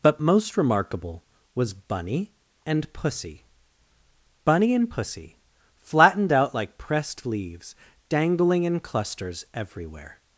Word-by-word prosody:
But 150 0 +6
most 200 +8 +3
remarkable 90 -7 -1 0.3
was 120 -5 -2
bunny 100 - -5 0.3
and 155 -1 -2
pussy. 90 - -6 1.0
Bunny 190 +10 +5
and 240 -2 +2
pussy, - - -8 0.4
flattened 185 +5 +6
out 140 -1 +4
like 110 -3 -5
pressed 150 -2 -4
leaves, 95 -6 -7 0.3
dangling 175 +3 +3
in 170 0 0
clusters 95 - -6
everywhere. 80 -8 -12
150 Hz, 110 wpm, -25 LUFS, -, 1.0 s, But